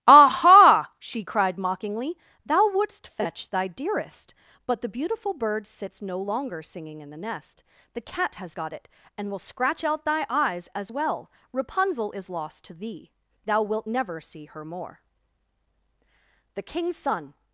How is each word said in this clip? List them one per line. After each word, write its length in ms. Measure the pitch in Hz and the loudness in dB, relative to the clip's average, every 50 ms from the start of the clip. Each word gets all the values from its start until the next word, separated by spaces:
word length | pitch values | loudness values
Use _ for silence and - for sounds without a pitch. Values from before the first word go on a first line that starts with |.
| _ | _
"Aha!" 840 | - 277 294 285 269 - - - 349 370 403 392 302 208 160 151 - _ | 12 12 12 10 8 6 4 8 10 10 12 12 10 8 6 0 -6 _
she 260 | _ - - - 233 190 | _ -14 -8 -8 -8 -8
cried 360 | - - 220 190 190 180 185 | -2 0 0 0 0 0 -2
mockingly, 580 | 190 185 185 - - 202 208 220 254 302 349 _ _ _ _ _ _ | -4 -4 -4 -4 -6 -6 -6 -4 -6 -6 -8 _ _ _ _ _ _
"Thou 280 | - 294 359 427 415 381 | 0 2 4 4 4 2
wouldst 340 | 381 415 415 - - - | 0 -2 -2 -6 -18 -18
fetch 440 | - _ - - 170 - - - - | -14 _ -4 -4 -4 -4 -8 -12 -4
thy 160 | - 185 190 | -4 -4 -4
dearest, 680 | 190 170 - 277 381 427 302 147 151 - - - - - _ _ _ - _ _ | -4 -6 -6 -6 -4 -2 -4 -4 -6 -14 -18 -18 -18 -20 _ _ _ -20 _ _
but 160 | - 247 - | -4 -2 -2
the 80 | - 220 | -2 -8
beautiful 460 | 180 240 294 359 453 - - 403 381 | -6 -6 -4 -4 -4 -4 -4 -6 -4
bird 320 | 277 226 214 208 214 208 | -2 -2 -2 -2 -4 -6
sits 340 | - - - 202 190 - - | -10 -12 -10 -10 -10 -10 -10
no 160 | 208 190 180 | -8 -6 -6
longer 460 | 185 196 202 208 254 285 247 185 160 160 | -4 -4 -2 -4 -4 -4 -6 -8 -10 -10
singing 380 | - - 185 156 156 156 156 | -10 -12 -10 -10 -12 -12 -12
in 100 | 147 143 | -14 -14
the 120 | 147 156 185 | -12 -10 -8
nest; 400 | 226 208 151 - - - - _ _ _ _ _ _ _ | -8 -8 -8 -10 -14 -18 -18 _ _ _ _ _ _ _
the 80 | 240 | -12
cat 340 | - - - - 359 - - | -12 -10 -4 -4 -4 -4 -4
has 200 | - 190 165 - | -10 -12 -10 -8
got 180 | 190 160 160 | -8 -8 -8
it, 160 | 156 - _ - _ _ _ - _ | -8 -12 _ -20 _ _ _ -16 _
and 120 | - 208 202 | -8 -8 -6
will 100 | 196 190 | -6 -8
scratch 440 | - - - - 254 262 330 - - | -10 -12 -4 -2 0 0 0 0 -2
out 220 | 302 302 311 _ | -2 -2 -2 _
thy 200 | 302 302 311 302 - | -2 -2 -2 -2 -2
eyes 400 | 240 285 294 202 175 175 170 - _ | 0 0 0 0 -2 -6 -10 -10 _
as 160 | 202 196 | -10 -10
well. 440 | - 226 277 302 302 190 123 160 _ _ _ _ _ | -6 -6 -4 -2 -2 -2 -4 -8 _ _ _ _ _
Rapunzel 600 | - 254 254 - - 381 381 392 320 240 214 208 | -6 -6 -6 -2 -2 0 0 0 0 -2 -4 -4
is 180 | - 202 185 - | -6 -8 -10 -6
lost 340 | 180 170 156 156 - - - | -6 -6 -6 -6 -10 -16 -16
to 100 | - 175 | -16 -14
thee; 360 | 160 202 226 208 156 - _ _ _ _ _ _ _ _ | -10 -10 -10 -10 -12 -14 _ _ _ _ _ _ _ _
thou 180 | 214 208 214 214 | 0 0 0 2
wilt 240 | 202 214 220 - | 0 -2 -4 -2
never 360 | 214 226 254 254 185 165 160 | -2 -4 -2 -2 -4 -8 -10
see 260 | - - - 156 151 | -12 -14 -14 -14 -16
her 180 | 151 - 156 156 | -14 -14 -14 -12
more." 340 | 156 170 185 160 - - _ _ _ _ _ _ _ _ _ _ _ _ _ _ _ _ _ _ _ _ _ _ _ _ _ _ _ _ _ _ _ _ | -10 -10 -10 -10 -12 -14 _ _ _ _ _ _ _ _ _ _ _ _ _ _ _ _ _ _ _ _ _ _ _ _ _ _ _ _ _ _ _ _
The 80 | 196 | -12
King's 340 | 190 - - 330 339 349 330 | -12 -6 -6 -4 -4 -4 -6
son 380 | - - 277 220 175 151 135 - _ _ _ | -4 -4 -4 -4 -4 -6 -12 -20 _ _ _